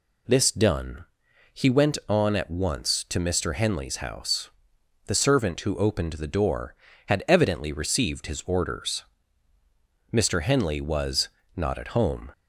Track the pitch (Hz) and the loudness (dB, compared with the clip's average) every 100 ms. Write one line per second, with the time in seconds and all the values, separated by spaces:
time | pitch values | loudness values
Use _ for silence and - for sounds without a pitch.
0 | _ _ - 127 - - 104 69 64 65 | _ _ 2 2 2 4 2 2 -4 -12
1 | - _ _ _ _ - 135 127 151 143 | -18 _ _ _ _ 0 4 6 4 0
2 | - 104 104 104 - 87 92 65 - - | 0 2 2 0 -2 -2 -2 -2 -4 -4
3 | - 92 87 82 87 76 110 87 64 - | -2 -2 0 -2 -2 0 0 0 -6 -8
4 | 62 53 - - - _ _ _ _ _ | -8 -10 -6 -6 -6 _ _ _ _ _
5 | - 101 - 139 107 80 107 - 104 - | -4 0 4 4 2 -2 -4 0 0 0
6 | 85 76 76 98 101 64 60 _ - - | -4 -4 -2 0 2 0 -6 _ -20 -20
7 | - 98 - 175 110 76 76 71 73 - | -2 -2 4 4 4 0 -4 -4 -2 0
8 | 101 69 - 73 - 90 82 50 - - | -2 -4 -8 -8 -2 -2 0 -4 -6 -8
9 | - _ _ _ _ _ _ _ _ _ | -10 _ _ _ _ _ _ _ _ _
10 | _ 117 - 87 82 139 87 73 71 76 | _ 0 2 0 2 2 2 -2 -2 -2
11 | 69 67 - _ _ - 73 64 - 117 | 0 -2 -4 _ _ -4 -4 -4 -2 0
12 | 95 62 57 - | 0 -2 -10 -18